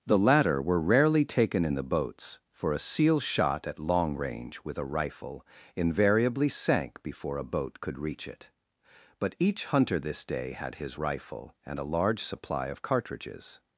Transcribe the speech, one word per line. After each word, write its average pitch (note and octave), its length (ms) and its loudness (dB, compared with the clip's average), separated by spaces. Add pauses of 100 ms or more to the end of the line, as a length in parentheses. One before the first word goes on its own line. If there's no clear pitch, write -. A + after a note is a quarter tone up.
The G#2+ 100 6
latter G2+ 420 4
were E2+ 220 2
rarely D3 440 4
taken A2 380 2
in D2+ 120 0
the C2+ 160 -4
boats, - 480 -4 (120)
for D#2+ 220 -2
a D2 60 -2
seal D#3 400 2
shot D2+ 480 0
at D2+ 100 -8
long D#2+ 380 2
range A#1+ 480 -6
with D2 160 -6
a C#2+ 60 -4
rifle C#2+ 600 -6 (300)
invariably G#2+ 760 4
sank E2 540 0
before C#2+ 340 -6
a C2+ 140 -6
boat C#2 300 -2
could C#2 180 -6
reach D2 280 -6
it. - 220 -16 (680)
But G2 180 -2
each G3+ 280 2
hunter B2+ 340 2
this D2 260 -6
day C2 280 -4
had C2 220 -8
his C#2 240 -8
rifle C#2+ 560 -6 (120)
and C#2+ 140 -6
a C#2+ 120 -6
large F#2+ 320 2
supply - 440 -6
of C#2 140 -8
cartridges. - 800 -6 (180)